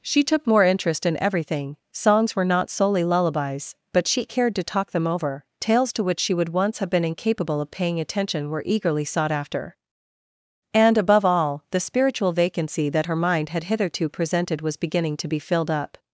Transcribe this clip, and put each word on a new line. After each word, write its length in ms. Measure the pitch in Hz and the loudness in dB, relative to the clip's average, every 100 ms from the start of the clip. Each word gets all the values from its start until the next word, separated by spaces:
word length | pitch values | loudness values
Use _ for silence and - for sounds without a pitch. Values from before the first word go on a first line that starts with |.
She 220 | - 285 | 2 0
took 240 | 285 311 233 | 2 0 4
more 160 | 214 | 4
interest 420 | 185 190 170 160 | 4 4 0 0
in 160 | 175 165 | -2 0
everything: 560 | - 180 156 151 139 147 _ | -2 -2 -2 -4 -6 -12 _
songs 440 | - 214 214 226 | 0 4 4 2
were 140 | - 185 | 0 2
not 220 | 180 - | 2 0
solely 320 | - 202 196 | 0 2 2
lullabies, 720 | 170 175 175 147 139 139 - - _ | 2 2 2 0 -4 -6 -10 -18 _
but 140 | 180 - | 0 0
she 180 | - | -2
cared 300 | - - 240 | -2 0 0
to 80 | 196 | -2
talk 280 | 170 202 196 | -4 -4 -2
them 140 | 175 | -2
over; 400 | 165 170 147 139 _ _ | -2 -2 -4 -6 _ _
tales 340 | - 226 254 | 2 2 2
to 100 | - | -2
which 160 | 185 175 | -2 -2
she 140 | - | -2
would 160 | 175 165 | 0 0
once 300 | 175 202 - | 0 -2 -2
have 100 | 180 | -2
been 160 | 180 | 0
incapable 560 | 165 160 226 226 165 147 | 0 -2 -2 -2 -2 -2
of 80 | 147 | -4
paying 300 | - 175 170 | -4 -2 -2
attention 500 | 160 208 196 156 147 | -4 -4 -4 -4 -4
were 140 | 156 | -6
eagerly 400 | - 214 185 151 | -2 0 0 -2
sought 260 | 147 175 156 | -2 -2 -2
after; 460 | 147 147 139 156 _ _ _ _ _ _ _ _ _ _ | -2 -4 -6 -8 _ _ _ _ _ _ _ _ _ _
and, 240 | 220 226 220 | 4 6 4
above 280 | 190 208 | 4 4
all, 400 | 196 180 151 143 _ | 6 2 0 -4 _
the 100 | 185 | -4
spiritual 520 | - 247 269 254 190 | -2 0 0 0 -2
vacancy 580 | 170 175 - 156 - 147 | 2 0 0 -4 -2 0
that 180 | 156 | 0
her 100 | 160 | -2
mind 340 | 160 170 170 156 | -2 0 0 -2
had 160 | 170 | -6
hitherto 420 | 170 220 190 - 156 | -4 -2 -2 -2 -6
presented 540 | - 165 175 175 151 | -2 -2 0 0 -2
was 160 | 156 - | -4 -4
beginning 400 | 160 175 165 151 | -2 -2 -2 -4
to 100 | 151 | -4
be 120 | 156 | -6
filled 320 | - 170 160 | 0 0 0
up. 260 | 151 139 - _ | -2 -4 -12 _